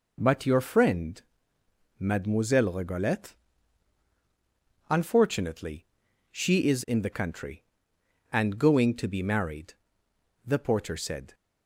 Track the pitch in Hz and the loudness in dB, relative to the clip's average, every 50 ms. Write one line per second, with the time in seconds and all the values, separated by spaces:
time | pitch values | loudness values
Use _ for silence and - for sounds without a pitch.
0 | _ _ _ - 101 127 139 - - 131 131 127 127 - - - 151 147 98 85 | _ _ _ 0 2 2 2 2 0 2 2 2 0 2 2 4 4 4 2 -2
1 | 82 80 - - _ _ _ _ _ _ _ _ _ _ _ _ _ _ _ _ | -6 -8 -10 -14 _ _ _ _ _ _ _ _ _ _ _ _ _ _ _ _
2 | 92 98 104 101 92 104 107 110 113 110 135 131 117 95 87 95 92 87 92 90 | -2 -2 -2 0 0 0 0 0 0 2 2 2 2 2 -2 -6 -6 -6 -4 -2
3 | 98 117 185 - - - _ _ _ _ _ _ _ _ _ _ _ _ _ _ | -2 -2 -2 -4 -6 -20 _ _ _ _ _ _ _ _ _ _ _ _ _ _
4 | _ _ _ _ _ _ _ _ _ _ _ _ _ _ _ _ _ _ 156 170 | _ _ _ _ _ _ _ _ _ _ _ _ _ _ _ _ _ _ 0 0
5 | 165 - - 233 220 - - - 92 82 80 - - 82 78 78 _ _ _ _ | 0 2 4 4 4 4 0 -4 -4 -6 -6 -8 -10 -10 -10 -12 _ _ _ _
6 | _ _ _ _ _ _ _ - - - 180 190 - 139 139 123 - - 123 113 | _ _ _ _ _ _ _ -6 0 2 2 4 4 2 0 0 -2 -2 -2 -2
7 | 98 98 - - 101 85 82 - - 71 73 - _ _ _ _ _ _ _ _ | -2 -4 -4 -4 -6 -6 -6 -8 -12 -12 -12 -14 _ _ _ _ _ _ _ _
8 | _ _ _ _ _ _ - 113 110 104 98 110 147 156 151 131 120 120 117 - | _ _ _ _ _ _ 0 0 2 2 0 4 4 6 6 6 4 2 0 -2
9 | - 98 95 95 90 98 104 107 95 80 76 76 80 - - _ _ _ _ _ | -6 -6 -4 -4 -2 0 0 0 -2 -4 -6 -10 -14 -18 -20 _ _ _ _ _
10 | _ _ _ _ _ _ _ _ _ 120 143 139 - - 113 101 - - 82 80 | _ _ _ _ _ _ _ _ _ -4 -4 -2 0 0 0 0 0 -6 -8 -8
11 | - - 82 69 67 - - _ _ _ _ _ _ | -6 -8 -8 -10 -10 -16 -20 _ _ _ _ _ _